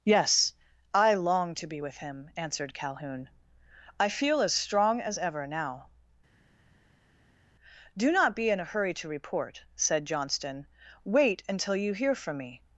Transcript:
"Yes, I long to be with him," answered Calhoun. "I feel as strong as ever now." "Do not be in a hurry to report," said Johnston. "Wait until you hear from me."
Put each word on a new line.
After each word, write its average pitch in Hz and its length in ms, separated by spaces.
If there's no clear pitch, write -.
"Yes, 202 500
I 214 180
long 180 400
to 160 140
be 156 120
with 143 200
him," 139 400
answered 147 380
Calhoun. 135 560
"I 202 100
feel 285 320
as 185 120
strong 214 480
as 202 160
ever 151 320
now." 143 400
"Do 226 160
not 330 240
be 226 140
in 196 120
a 165 100
hurry 196 240
to - 140
report," 147 540
said 156 300
Johnston. 143 600
"Wait 226 420
until 196 300
you 202 160
hear 254 220
from 151 240
me." 123 240